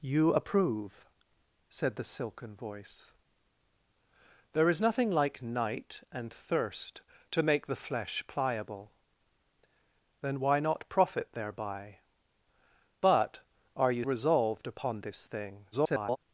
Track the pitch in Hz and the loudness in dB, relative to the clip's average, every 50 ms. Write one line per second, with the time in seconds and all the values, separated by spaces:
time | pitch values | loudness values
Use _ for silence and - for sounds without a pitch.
0 | - 131 139 151 156 165 165 156 - - - 202 190 147 110 107 104 98 - - | -4 0 2 4 4 6 4 4 0 2 2 2 4 4 0 -2 -6 -8 -14 -20
1 | - _ _ _ _ _ _ _ _ _ _ _ _ _ - - - 131 104 - | -20 _ _ _ _ _ _ _ _ _ _ _ _ _ -6 -2 -2 -2 -2 -4
2 | 117 - - - 127 110 - - 127 110 104 101 123 107 104 104 98 - - - | -6 -6 -4 -6 -6 -8 -8 -12 -14 -14 -14 -10 -10 -10 -10 -10 -14 -16 -18 -20
3 | - - _ _ _ _ _ _ _ _ _ _ _ _ _ _ _ _ _ _ | -20 -20 _ _ _ _ _ _ _ _ _ _ _ _ _ _ _ _ _ _
4 | _ _ _ _ _ _ _ _ _ _ - 156 160 170 170 156 214 226 220 - | _ _ _ _ _ _ _ _ _ _ 2 4 4 4 4 4 2 2 2 2
5 | 247 220 185 156 143 143 - - 131 117 120 123 117 107 113 - - _ - - | 0 2 4 4 2 2 0 -6 -8 -4 -2 -2 -2 -2 -2 -6 -10 _ -20 -20
6 | - _ - 131 117 113 - - - - 175 151 123 101 - - - - _ - | -18 _ -10 -8 -8 -8 -12 -16 -6 -2 0 0 0 -2 -4 -8 -10 -10 _ -16
7 | _ _ _ _ _ _ - 165 151 156 147 143 - - 135 - - - 135 117 | _ _ _ _ _ _ -2 0 4 4 2 2 2 -4 -8 -8 -6 -6 -6 -4
8 | 104 - - - - - - - 131 131 120 110 104 101 107 98 101 104 _ _ | -4 -6 -8 -8 -10 -6 -4 -2 0 0 0 -2 -6 -8 -10 -12 -12 -18 _ _
9 | _ _ _ _ _ _ _ _ _ _ _ _ _ _ _ _ _ _ _ _ | _ _ _ _ _ _ _ _ _ _ _ _ _ _ _ _ _ _ _ _
10 | _ _ _ _ - 139 139 135 131 139 143 147 151 156 156 - - _ - 190 | _ _ _ _ -4 -4 -2 0 2 4 4 4 4 0 -2 -2 -6 _ 4 4
11 | 185 - - 120 - _ - 120 107 104 101 107 107 101 98 98 101 107 101 _ | 4 4 2 -6 -6 _ -8 -8 -8 -8 -6 -6 -6 -6 -6 -8 -10 -14 -18 _
12 | _ _ _ _ _ _ _ _ _ _ _ _ _ _ _ _ _ _ _ _ | _ _ _ _ _ _ _ _ _ _ _ _ _ _ _ _ _ _ _ _
13 | - 190 170 120 107 - - - _ _ _ _ _ _ _ - 135 127 123 120 | 4 6 6 6 4 2 -4 -18 _ _ _ _ _ _ _ 2 2 2 2 0
14 | 117 135 131 113 117 156 165 139 117 110 110 - - 123 - - - 127 113 107 | 0 -2 -2 0 2 4 4 4 4 0 -2 -4 -8 -12 -10 -6 -4 -4 -4 -4
15 | 95 107 101 - - - - 107 104 98 98 101 101 _ - 131 151 160 160 113 | -8 -10 -10 -10 -10 -8 -8 -8 -8 -8 -12 -16 -18 _ 0 0 0 2 2 -2
16 | 104 101 123 - _ _ | 0 -2 -4 -4 _ _